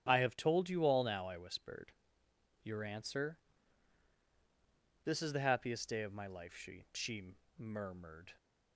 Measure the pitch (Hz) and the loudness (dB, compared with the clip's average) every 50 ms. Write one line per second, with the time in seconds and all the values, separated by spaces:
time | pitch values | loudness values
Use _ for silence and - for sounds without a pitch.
0 | _ - 127 127 127 120 - - - 156 160 180 185 180 180 175 160 147 135 131 | _ 6 6 8 6 4 2 2 4 4 4 4 4 2 2 4 6 6 6 6
1 | 127 117 104 95 92 92 90 85 87 90 - - _ - - - - - - _ | 4 2 0 -2 -2 -4 -6 -8 -8 -10 -10 -10 _ -10 -10 -10 -12 -14 -18 _
2 | _ _ _ _ _ _ _ _ _ _ _ _ _ 107 110 107 107 104 104 110 | _ _ _ _ _ _ _ _ _ _ _ _ _ -6 -4 -4 -4 -4 -6 -6
3 | 110 - - 139 143 151 160 _ _ _ _ _ _ _ _ _ _ _ _ _ | -8 -4 -2 -2 -2 -2 -4 _ _ _ _ _ _ _ _ _ _ _ _ _
4 | _ _ _ _ _ _ _ _ _ _ _ _ _ _ _ _ _ _ _ _ | _ _ _ _ _ _ _ _ _ _ _ _ _ _ _ _ _ _ _ _
5 | _ - 160 - 165 156 143 143 139 135 127 120 - 127 117 110 - - 120 110 | _ -2 -2 -2 -2 -2 -2 0 4 4 2 2 2 -4 -4 -4 -4 -4 -2 -2
6 | 107 101 98 104 101 95 92 87 87 87 - - - 90 - 92 101 _ - - | -2 -4 -6 -8 -8 -8 -10 -10 -12 -12 -12 -12 -12 -12 -14 -14 -18 _ -8 -6
7 | - - 117 104 95 92 90 _ _ _ _ - 117 110 107 107 101 95 90 90 | -4 -4 -4 -6 -8 -12 -16 _ _ _ _ -12 -10 -6 -4 -4 -6 -6 -8 -10
8 | 87 80 78 80 90 - - _ _ _ _ _ _ _ _ | -12 -14 -14 -16 -16 -18 -20 _ _ _ _ _ _ _ _